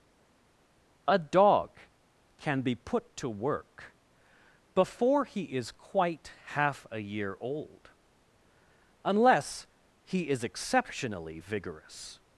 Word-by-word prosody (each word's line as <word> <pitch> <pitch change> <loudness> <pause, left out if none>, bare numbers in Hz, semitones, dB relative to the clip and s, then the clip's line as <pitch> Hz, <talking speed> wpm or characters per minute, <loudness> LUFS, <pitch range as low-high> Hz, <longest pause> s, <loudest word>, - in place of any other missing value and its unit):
A 200 - +6
dog 185 +6 +5 0.6
can 140 -4 -1
be 130 -1 0
put 230 - -5
to 140 - -5
work 105 -4 -6 0.8
before 250 +9 +4
he 200 -6 -7
is 120 -3 -3
quite 175 -6 -2 0.2
half 145 -1 +1
a 110 - -7
year 100 -2 -6
old 145 +5 -9 1.1
unless 220 +8 +4 0.4
he 180 -5 -3
is 135 -4 0
exceptionally 110 - -2
vigorous. 100 +4 -10
145 Hz, 95 wpm, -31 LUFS, -, 1.1 s, A